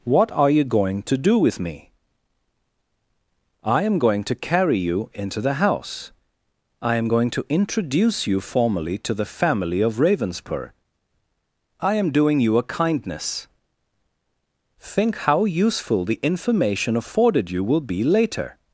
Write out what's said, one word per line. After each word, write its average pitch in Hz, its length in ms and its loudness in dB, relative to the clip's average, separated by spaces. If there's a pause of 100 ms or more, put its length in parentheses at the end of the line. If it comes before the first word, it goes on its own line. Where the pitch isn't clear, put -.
"What 165 280 4
are 143 180 4
you 151 140 4
going 101 400 0
to 135 140 0
do 185 200 2
with 147 220 2
me?" 85 320 -8 (1700)
"I 127 220 0
am 214 160 0
going 104 240 2
to 120 120 -4
carry 170 440 0
you 90 340 -2
into 101 280 -6
the 135 140 -2
house; - 560 -2 (680)
I 117 160 -2
am 117 120 -2
going 117 260 0
to - 180 -4
introduce 190 760 -2
you 98 140 0
formally 98 600 -2
to - 140 -6
the 104 120 -2
family 98 560 -2
of 110 180 0
Ravenspur. 104 720 -2 (1080)
I 101 160 0
am 143 160 0
doing 147 280 2
you 113 180 4
a 123 60 2
kindness. 135 840 -4 (1300)
Think 214 360 -2 (120)
how 160 160 4
useful 165 600 0
the 110 160 -2
information 139 760 0
afforded 135 560 0
you 90 100 -2
will 135 200 0
be 104 240 -4
later!" 190 540 0 (140)